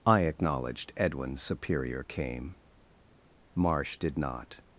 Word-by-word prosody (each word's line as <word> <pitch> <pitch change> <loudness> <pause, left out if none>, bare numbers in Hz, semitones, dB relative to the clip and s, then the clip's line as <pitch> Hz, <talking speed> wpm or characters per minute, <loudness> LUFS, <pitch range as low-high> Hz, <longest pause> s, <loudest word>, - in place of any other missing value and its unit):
I 110 -3 +10
acknowledged 75 -7 0
Edwin's 65 0 0
superior 65 0 -1
came, 60 0 -5 1.0
Marsh 85 -5 +3
did - - -1
not. 65 -5 -3
70 Hz, 100 wpm, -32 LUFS, 65-80 Hz, 1.0 s, I